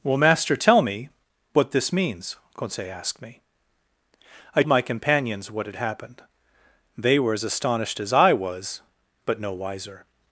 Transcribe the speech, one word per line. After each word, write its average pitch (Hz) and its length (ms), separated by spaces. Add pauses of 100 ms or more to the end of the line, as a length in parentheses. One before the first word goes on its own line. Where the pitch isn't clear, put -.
"Will 135 140
master 156 380
tell 220 260
me 110 280 (440)
what 135 180
this - 220
means?" 143 440 (180)
Conseil 98 360
asked 90 300
me. 117 200 (1120)
I 151 100
my 131 160
companions 113 680
what 107 160
had 98 100
happened. 117 460 (720)
They 123 220
were 120 160
as 104 100
astonished 113 560
as 104 120
I 170 200
was, 95 500 (420)
but 107 160
no 104 120
wiser. 95 520 (280)